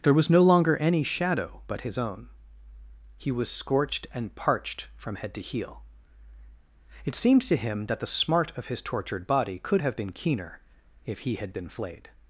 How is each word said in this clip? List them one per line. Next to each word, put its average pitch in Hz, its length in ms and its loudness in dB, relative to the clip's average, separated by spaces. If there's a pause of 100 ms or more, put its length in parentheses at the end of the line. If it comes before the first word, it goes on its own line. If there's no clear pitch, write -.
There 143 100 6
was 156 160 4
no 170 120 8
longer 175 360 6
any 160 260 2
shadow 175 640 -2
but 101 140 -4
his 113 160 -4
own. 113 320 -6 (880)
He - 140 -4
was 120 200 0
scorched - 640 0
and 120 200 -6
parched - 640 -2
from 104 200 -8
head 101 200 -8
to 104 60 -6
heel. - 420 -6 (1200)
It 143 100 -4
seemed 254 280 6
to - 120 2
him 107 300 -2
that 110 160 -2
the 110 60 -4
smart - 520 2
of 120 100 -10
his 123 140 -6
tortured 98 460 -4
body 110 320 0
could 196 220 2
have 143 180 -2
been 101 160 -4
keener 104 500 -4 (440)
if 104 140 -6
he 117 160 -2
had 95 180 -8
been 90 160 -8
flayed. 92 400 -10 (200)